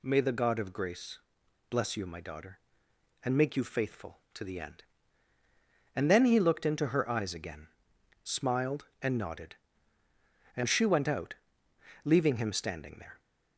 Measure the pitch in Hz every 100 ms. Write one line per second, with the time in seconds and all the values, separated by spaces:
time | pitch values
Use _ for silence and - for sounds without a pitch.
0 | 131 135 127 123 120 113 95 92 92 87
1 | - - _ _ _ _ _ 120 107 -
2 | 92 85 85 78 92 98 _ _ _ _
3 | _ _ 127 135 151 139 120 - 107 -
4 | - - _ - 95 92 76 - _ _
5 | _ _ _ _ _ _ _ _ _ 131
6 | 147 208 254 233 165 160 156 151 143 135
7 | - 117 95 85 82 76 78 _ _ _
8 | _ _ - - 131 123 131 143 - _
9 | 135 123 92 82 80 - _ _ _ _
10 | _ _ _ _ _ - 120 - 220 165
11 | 143 120 80 - _ _ _ _ - -
12 | 147 170 156 117 110 - 107 85 76 76
13 | - - _ _ _